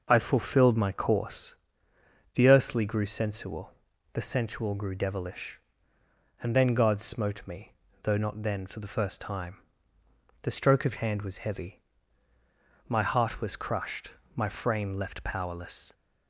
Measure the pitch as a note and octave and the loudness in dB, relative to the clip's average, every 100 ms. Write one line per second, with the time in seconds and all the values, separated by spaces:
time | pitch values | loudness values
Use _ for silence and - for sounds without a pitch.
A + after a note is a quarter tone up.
0 | - A#2+ - B2 - C3+ B2+ A2 G2+ - | 4 4 4 0 2 6 6 6 0 -2
1 | - G#2 - - - - _ _ _ _ | 0 0 0 -8 -8 -10 _ _ _ _
2 | _ _ _ - B2 C3+ - A#2+ G#2+ A2 | _ _ _ 4 8 8 8 -2 0 0
3 | G#2 - A2 G#2 F#2+ E2 - _ _ _ | -2 -2 -2 -2 -6 -8 -10 _ _ _
4 | _ - - C3 A2+ - A2 G2+ G2+ F#2+ | _ -4 -2 -2 -2 -4 -4 -2 -4 -2
5 | G2 G2 F2+ - - - _ _ _ _ | -2 -2 -6 -10 -14 -14 _ _ _ _
6 | _ _ _ _ A#2+ A#2+ B2+ A#2+ A2 G2+ | _ _ _ _ 0 2 4 4 2 4
7 | - - G#2 G2+ - F2 - _ _ _ | 0 0 -4 -4 -12 -14 -14 _ _ _
8 | - G#2 G#2+ G#2+ G#2+ G2 F#2 - G#2 - | -2 0 -2 -4 -4 -4 -6 -10 -6 -4
9 | G2 - - G2 F2+ - _ _ _ _ | -4 -4 -6 -6 -8 -12 _ _ _ _
10 | _ _ _ _ - - C#3 C3+ C3 - | _ _ _ _ -4 2 4 4 2 -4
11 | A2+ G#2 G2+ - - F#2 F2 - _ _ | -4 -4 -4 -6 -6 -6 -10 -14 _ _
12 | _ _ _ _ _ _ _ _ _ A#2 | _ _ _ _ _ _ _ _ _ 0
13 | G2 B2+ A2+ - G#2+ - - G#2+ - - | 2 2 0 -2 -6 -6 -4 -4 -4 -10
14 | - - _ - G#2 - B2+ G#2+ G2+ G2 | -12 -20 _ -4 -4 -2 -2 0 -2 -4
15 | F#2+ - - G2 F2+ F2 E2+ - - - | -6 -6 -6 -4 -6 -6 -6 -8 -8 -16
16 | _ _ | _ _